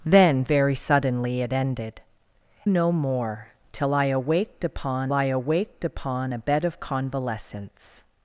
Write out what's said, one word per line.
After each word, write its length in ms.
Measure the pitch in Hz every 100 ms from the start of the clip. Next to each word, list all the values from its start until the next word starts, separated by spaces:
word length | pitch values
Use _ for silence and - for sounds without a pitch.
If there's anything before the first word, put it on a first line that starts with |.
Then 400 | 156 196 180 131
very 320 | 127 147 139
suddenly 640 | 135 - 143 131 123 123 123
it 120 | 120
ended, 480 | 131 131 120 113 - _ _ _ _ _ _ 208
no 260 | 180 170
more 540 | 170 139 127 113 107 - _ _
till 200 | - 139
I 120 | 143
awaked 580 | 139 135 127 165 214 -
upon 480 | 175 - 139 131 131
I 120 | 139
awaked 580 | 135 131 127 165 214 -
upon 480 | 160 - 135 127 131
a 60 | 120
bed 260 | 127 147
of 160 | 170 -
convalescence. 1300 | - 135 135 135 127 107 - 104 101 _ - - _ _